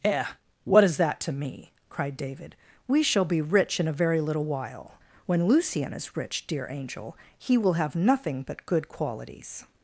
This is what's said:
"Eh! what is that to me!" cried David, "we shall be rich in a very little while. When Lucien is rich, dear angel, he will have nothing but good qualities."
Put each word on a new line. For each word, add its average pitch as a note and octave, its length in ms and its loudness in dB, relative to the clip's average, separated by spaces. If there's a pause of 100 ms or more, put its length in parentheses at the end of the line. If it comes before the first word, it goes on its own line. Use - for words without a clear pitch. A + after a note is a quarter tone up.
"Eh! C#3+ 220 0 (380)
what G#3 200 8
is E3+ 140 2
that E3 220 2
to - 120 -4
me!" C#3 420 -8 (160)
cried C#3+ 280 -6
David, C3+ 380 -10 (320)
"we D4+ 160 2
shall F#3+ 220 2
be D#3+ 160 0
rich E3 380 2
in D#3+ 80 2
a D#3 60 -2
very E3 260 2
little D3+ 260 -2
while. C3 520 -8 (280)
When F3 200 2
Lucien A#3 480 2
is - 220 -10
rich, - 320 -6
dear C#3+ 220 -4
angel, C3 460 -10 (220)
he B3 200 2
will G3 160 4
have D#3 220 0
nothing E3+ 460 2
but - 240 -10
good D#3+ 220 0
qualities." - 760 -8 (180)